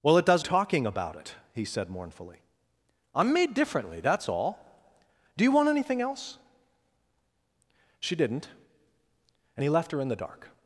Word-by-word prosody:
"Well, 155 +4 +7
it 180 - +5
does 180 -2 +6
talking 185 - +2
about 105 - -4
it," - - -15 0.2
he 110 - -5
said 105 -3 -5
mournfully. 90 -3 -14 0.7
"I'm 265 - +3
made 350 0 +3
differently, 300 +2 -1
that's - - +1
all. - - -2 0.8
Do - - +2
you 260 - +7
want 295 +1 +6
anything 270 -4 0
else?" 265 0 -6 1.6
She - - -2
didn't, - - -1 1.1
and 140 - -4
he 145 - +1
left 165 +1 +1
her 145 - -2
in 135 - -3
the 115 - -2
dark. - - -13
180 Hz, 160 wpm, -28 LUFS, -, 1.6 s, Well